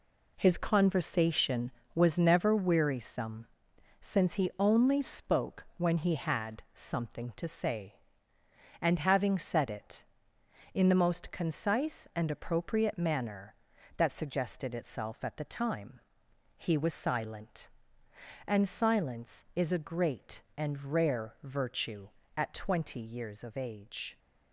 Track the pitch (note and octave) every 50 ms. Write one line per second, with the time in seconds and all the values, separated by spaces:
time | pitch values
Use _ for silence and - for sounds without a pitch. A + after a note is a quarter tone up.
0 | _ _ _ _ _ _ _ - - F#3 F3 - - - A3 G3+ G3 G3 - F#3
1 | F3 - - F3+ E3 E3+ D#3 - - - C3 A#2 A#2+ B2 - - _ _ _ E3
2 | E3+ E3+ D#3+ F3+ E3+ E3 E3+ F3+ - G#3+ A3 G#3+ F#3 F3+ E3+ E3 D3+ D3 C3+ B2
3 | - - - - A2+ A2+ A2 A2 A#2 _ _ _ _ _ _ - - _ _ _
4 | - - - G#3 F#3 F3+ - - F#3 F3 - - G3 G#3 A3 A#3 B3 C4 C#4 C#4+
5 | C4+ - - - _ - F3 C3+ - - - - - - _ - E3+ E3+ E3 D#3+
6 | D3+ F3 E3 C3+ - D#3+ C#3 A#2 A2 A2 A2 - - _ _ - - - - B2+
7 | A#2+ - - - A#2+ B2 - - - D#3+ - - - D#3 A#2+ G#2+ G2 G2 - _
8 | _ _ _ _ _ _ _ _ _ _ _ _ - - - - - E3+ F3+ E3
9 | D3 F3+ F#3+ F#3+ G3 G3+ G3 F3+ - - - E3 C#3 A#2+ G#2 G#2 - _ - -
10 | - _ _ _ _ _ _ _ _ _ _ - - - - F#3+ F#3 F#3 F#3 F#3
11 | F3 F3 F3 - - - - - F3 D#3+ - - - G#3+ G3+ B3 D4+ D#4 - -
12 | - - _ E3+ E3 D3+ D3 _ - - F3 E3 E3+ - - A3 A3 A3+ - -
13 | E3+ E3 D#3 C3+ A#2+ A2+ G#2 F#2+ G2 G#2 _ _ _ _ _ - - - - -
14 | E3+ D3 - - D#3+ C#3 - C#3+ B2+ - - - C#3 B2+ A#2+ A#2+ - - - -
15 | A2 A2 A2 _ - A#2+ - - D3 _ - - A#3 A#3 D#3+ G#2+ G2+ - B2 -
16 | _ _ _ _ _ _ _ _ _ _ _ _ - - E3 D3 C#3 E3 - -
17 | - E3 B2+ A#2 A2+ G#2+ A2 G#2+ G#2+ - _ - - - - - _ _ _ _
18 | - _ _ - - - - - - - G#3 G3+ G3+ F#3+ - - A#3 A3 A3+ G#3+
19 | E3+ C3 A#2+ A#2 A#2 - - - - - - F3 F3 D3+ D3 D3 D3+ - E3 E3+
20 | F3+ D#3+ C3 G2 _ - - - _ _ _ - D3+ D3 D3 C#3 C#3+ C#3 D3 E3
21 | E3 D#3 B2+ A#2 A2 A2 - _ - C3+ C3 C#3+ C3 A#2+ - - - - G#2+ G2+
22 | G2 G2 _ - _ _ _ D#3 D3+ - - - - - F#3 E3+ D#3 - - B2
23 | A2+ A2+ A#2 A#2+ A#2 G#2+ G2+ - - A#2 G#2+ C3+ C3 A#2+ A2 G#2 G2+ G2+ - -
24 | - - - _ _ _ _ _ _ _